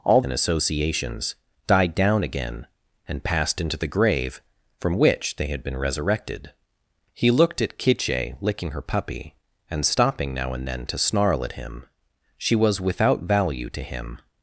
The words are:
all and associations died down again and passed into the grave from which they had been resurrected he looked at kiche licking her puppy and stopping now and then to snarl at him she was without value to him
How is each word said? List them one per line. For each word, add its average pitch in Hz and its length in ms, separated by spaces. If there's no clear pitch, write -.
all 113 200
and 131 100
associations 76 1000
died 92 280
down 101 280
again 64 440
and 71 180
passed 78 360
into 80 160
the 76 120
grave 85 520
from 90 160
which - 400
they 76 100
had 71 160
been 65 140
resurrected 69 760
he 120 160
looked 151 300
at - 180
kiche 64 640
licking 98 300
her 71 120
puppy - 520
and 76 140
stopping 73 480
now 65 220
and 65 120
then 64 200
to 78 120
snarl 92 460
at - 80
him 58 340
she - 180
was 107 260
without 107 420
value 85 480
to - 120
him 60 380